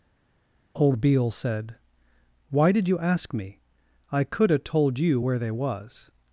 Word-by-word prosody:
Old 140 -6 +3
Beale 130 -4 +3
said 110 +1 -5 0.7
"Why 150 +5 +5
did 205 -2 +2
you 185 -1 +1
ask 170 -3 -1
me? 100 - -8 0.5
I 140 0 +1
could 220 +8 +1
a 150 - +4
told 140 -3 0
you 155 -7 +2
where 125 +1 -1
they 115 -2 -4
was. 115 -3 -6
135 Hz, 150 wpm, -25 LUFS, 115-155 Hz, 0.7 s, Why